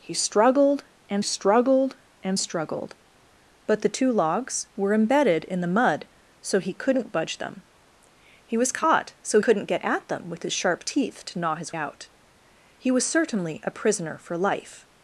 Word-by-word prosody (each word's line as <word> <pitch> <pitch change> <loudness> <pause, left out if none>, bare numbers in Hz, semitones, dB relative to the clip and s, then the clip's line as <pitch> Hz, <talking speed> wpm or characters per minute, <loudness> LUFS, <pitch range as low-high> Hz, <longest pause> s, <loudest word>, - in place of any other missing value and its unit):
He 170 - -10
struggled 275 - +4 0.2
and 200 0 -1
struggled 265 +8 +3 0.3
and 190 0 -2
struggled, 195 - -4 0.7
but 215 0 +1
the 210 - +3
two 260 +5 +1
logs 225 +3 0
were 200 +1 0
embedded 220 - +4
in 185 -1 -4
the 175 - -2
mud 230 +8 +2 0.3
so 205 -5 +1
he 185 0 -6
couldn't 260 +1 -1
budge - - -2
them. - - -10 0.8
He 230 - -3
was 250 +3 +2
caught 320 0 +2
so 215 - +4
couldn't 210 0 +3
get - - -2
at - - -1
them - - -7
with - - -11
his - - -2
sharp - - 0
teeth 280 -7 -3
to 180 - -8
gnaw 160 -2 -1
his 165 0 -10
out. 150 -3 -7 0.7
He 255 - -1
was 255 -1 +3
certainly 235 - 0
a - - -4
prisoner 195 -8 -2
for 175 - -8
life. 200 +3 -3
215 Hz, 170 wpm, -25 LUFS, 185-255 Hz, 0.8 s, struggled